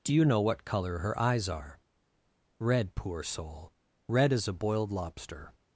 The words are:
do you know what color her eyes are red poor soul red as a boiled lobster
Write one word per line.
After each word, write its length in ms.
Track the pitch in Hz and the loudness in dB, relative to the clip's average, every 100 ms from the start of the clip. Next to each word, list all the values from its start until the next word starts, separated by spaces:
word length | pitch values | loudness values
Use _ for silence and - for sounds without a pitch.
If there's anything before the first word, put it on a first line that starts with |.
do 100 | - | 2
you 120 | 151 | 4
know 160 | 156 110 | 6 6
what 240 | 107 - | 2 0
color 340 | - 104 90 87 | -2 -2 -2 -4
her 180 | 92 - | -4 0
eyes 280 | 117 120 92 | 0 0 -2
are 320 | 80 71 - _ _ _ _ _ _ _ _ | -6 -10 -18 _ _ _ _ _ _ _ _
red 360 | 113 123 98 | 0 2 0
poor 280 | - 98 82 | -6 -6 -6
soul 480 | - - 80 76 82 _ _ _ - | -6 -8 -10 -12 -16 _ _ _ 0
red 220 | 120 143 | 4 4
as 140 | 127 107 | 4 0
a 60 | |
boiled 380 | 87 107 107 107 | -2 0 0 0
lobster 640 | 98 87 - - 73 - _ _ | -4 -6 -10 -14 -14 -16 _ _